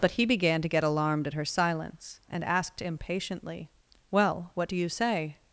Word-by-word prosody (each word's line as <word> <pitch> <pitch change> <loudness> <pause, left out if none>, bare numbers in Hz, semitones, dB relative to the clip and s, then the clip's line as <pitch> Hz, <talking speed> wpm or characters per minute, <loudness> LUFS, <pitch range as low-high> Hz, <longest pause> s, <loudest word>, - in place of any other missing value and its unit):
But 185 -1 +5
he 235 - +3
began 175 -10 +4
to - - 0
get 160 -1 +2
alarmed 150 -1 +1
at 145 - -5
her 150 -1 -3
silence, 165 0 -1
and 175 -2 -5
asked 180 -1 0
impatiently: 175 -1 -6 0.4
"Well, 195 -3 +2
what 175 0 -2
do 185 - -4
you 175 -1 0
say?" 165 -7 -1
170 Hz, 185 wpm, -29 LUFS, 155-185 Hz, 0.4 s, But